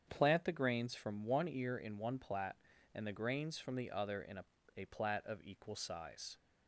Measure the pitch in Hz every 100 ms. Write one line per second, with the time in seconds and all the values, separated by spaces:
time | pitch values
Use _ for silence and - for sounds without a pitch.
0 | _ - 143 170 180 160 131 120 120 -
1 | 110 104 107 135 175 131 123 123 107 104
2 | 113 131 - 98 95 - - - - -
3 | 107 98 113 139 156 160 - 127 120 98
4 | 104 101 - 98 - _ - - 95 -
5 | 107 104 - 104 95 95 - 104 - 85
6 | 78 - - - _ _